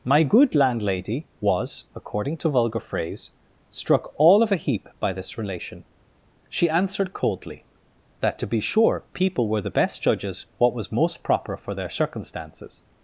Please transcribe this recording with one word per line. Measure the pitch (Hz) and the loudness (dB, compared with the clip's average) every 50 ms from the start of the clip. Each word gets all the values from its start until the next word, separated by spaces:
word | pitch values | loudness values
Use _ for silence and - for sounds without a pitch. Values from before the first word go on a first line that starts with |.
| _ | _
My | 127 135 156 160 | 2 2 4 4
good | 135 - 233 294 - - | 6 6 6 6 6 4
landlady | 147 139 131 120 117 104 101 95 92 87 - 110 147 - _ _ _ | 2 2 2 2 0 0 0 -2 -2 -2 -4 -4 -4 -6 _ _ _
was | 104 104 92 90 120 135 - - - _ _ | 0 2 2 2 0 -2 -4 -6 -8 _ _
(according | 104 _ - - 104 104 135 165 151 | -14 _ -6 -4 -4 -2 -4 -6 -2
to | - 156 | -2 0
vulgar | 139 127 117 117 - 92 | 2 2 2 2 -2 -4
phrase) | - - - 90 82 82 95 - - - _ _ _ _ _ _ _ _ | -6 -4 -4 -4 -4 -4 -6 -8 -10 -12 _ _ _ _ _ _ _ _
struck | - - - - 151 - - - - | -10 -8 0 2 2 2 2 -6 0
all | - 151 165 196 214 | 4 6 6 8 6
of | 226 - | 4 2
a | 202 | 0
heap | 156 - - 123 - _ - _ _ | -2 0 0 -2 -2 _ -10 _ _
by | - 98 | -2 -2
this | 92 95 92 - - | -2 -4 -8 -8 -8
relation. | - 107 98 92 87 - - - 90 - _ _ _ _ _ _ _ _ _ _ _ _ _ | -6 -6 -4 -6 -6 -8 -12 -12 -14 -16 _ _ _ _ _ _ _ _ _ _ _ _ _
She | - - 170 156 | -2 0 0 2
answered | 156 175 196 190 - - 190 185 | 2 2 0 0 0 -2 -2 -2
coldly, | _ - - 113 95 - - 82 76 - _ _ _ _ _ _ _ _ _ _ _ _ | _ -2 0 0 -2 -2 -8 -12 -12 -12 _ _ _ _ _ _ _ _ _ _ _ _
"That | - 107 - - | -2 -2 -2 -2
to | 123 | -4
be | 101 117 113 | -2 -2 -2
sure | 104 - - 214 226 175 98 85 - _ | -2 0 2 2 2 4 2 -2 -6 _
people | _ - 180 190 - - 117 | _ -2 -2 0 2 0 0
were | 104 107 107 | 0 0 -2
the | 95 101 - 131 | -2 -2 0 0
best | 165 196 - - | 0 0 -2 -2
judges | - 131 113 98 - 98 90 - - _ _ | 0 0 0 0 -2 -8 -8 -8 -12 _ _
what | _ 120 123 | _ 2 2
was | 110 123 104 - | 2 -2 -6 -4
most | 107 113 156 175 - - | 0 0 0 0 -2 -6
proper | _ - 107 101 - - 95 - | _ 0 0 0 0 -6 -8 -8
for | _ - 98 | _ -8 -6
their | 92 95 87 | -6 -6 -6
circumstances. | - - 104 - - 113 92 - - - 80 82 85 - - - - - _ _ _ _ | -2 -2 -4 -2 -2 -10 -10 -8 -8 -10 -10 -10 -12 -14 -14 -14 -14 -16 _ _ _ _